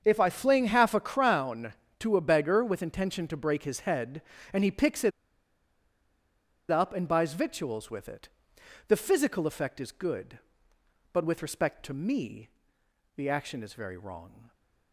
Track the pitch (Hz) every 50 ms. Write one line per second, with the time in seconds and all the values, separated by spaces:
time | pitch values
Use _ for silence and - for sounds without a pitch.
0 | _ 214 208 214 190 175 - - - 262 269 269 254 208 214 247 233 - - 202
1 | - - - 269 269 247 196 151 135 131 117 113 117 110 - _ _ _ _ _
2 | - 226 208 185 156 165 160 151 147 156 190 220 247 226 185 - 180 160 - 190
3 | 190 190 - 190 170 151 160 143 139 156 151 147 - 143 123 - - 202 170 131
4 | 117 120 139 156 _ - - - - - - 196 202 196 185 - 277 311 - -
5 | - 208 - _ _ _ _ _ _ _ _ _ _ _ _ _ _ _ _ _
6 | _ _ _ _ _ _ _ _ _ _ _ _ _ - 165 160 185 185 - 190
7 | 180 147 165 165 170 156 147 180 - - - - 170 131 110 110 - - 113 101
8 | - - - - - - _ _ _ _ _ - - - - - _ _ 214 -
9 | - - 392 294 294 254 - 190 156 156 - - 151 131 - - 131 - - _
10 | 185 175 131 95 - - - - _ _ _ _ _ _ _ _ _ _ _ _
11 | _ _ - 175 165 165 165 - 165 147 - _ 165 147 - - - - 135 135
12 | 160 220 285 254 143 104 107 107 110 _ _ _ _ _ _ _ _ _ _ _
13 | _ _ _ - 139 139 143 143 - - - 127 110 101 - - 107 95 92 90
14 | 101 98 90 85 85 98 104 110 113 117 _ _ _ _ _ _ _ _